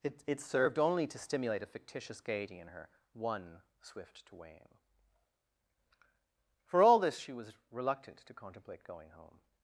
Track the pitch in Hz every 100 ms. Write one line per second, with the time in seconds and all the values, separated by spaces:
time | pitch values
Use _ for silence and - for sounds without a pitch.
0 | 147 - - 139 - 135 165 127 156 175
1 | 147 131 - 139 123 104 104 - - 131
2 | - 139 - 104 101 87 85 87 80 _
3 | _ 117 113 107 87 82 _ _ - -
4 | 90 - - 92 82 78 - _ _ _
5 | _ _ _ _ _ _ _ _ _ _
6 | _ _ _ _ _ _ _ 180 214 226
7 | 180 - - 123 107 - _ 117 127 135
8 | - - - - 98 95 - 87 - 87
9 | 80 82 82 82 _ _